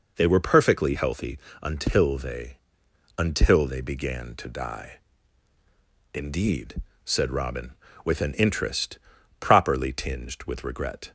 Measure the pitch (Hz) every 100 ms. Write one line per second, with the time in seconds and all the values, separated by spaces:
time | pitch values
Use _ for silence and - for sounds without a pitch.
0 | _ - 85 92 - 160 - 95 76 69
1 | 67 60 60 58 - - 73 76 - 107
2 | 73 67 67 62 60 - _ _ _ _
3 | _ - 82 73 - 87 71 65 64 67
4 | 69 62 60 58 62 64 60 53 - -
5 | _ _ _ _ _ _ _ _ _ _
6 | _ 71 71 76 107 73 - - - _
7 | - - 67 67 64 62 60 - - -
8 | - 78 73 - 110 - 53 - - -
9 | _ _ _ _ - 101 - 67 65 64
10 | - 62 60 - - 60 65 62 69 -
11 | -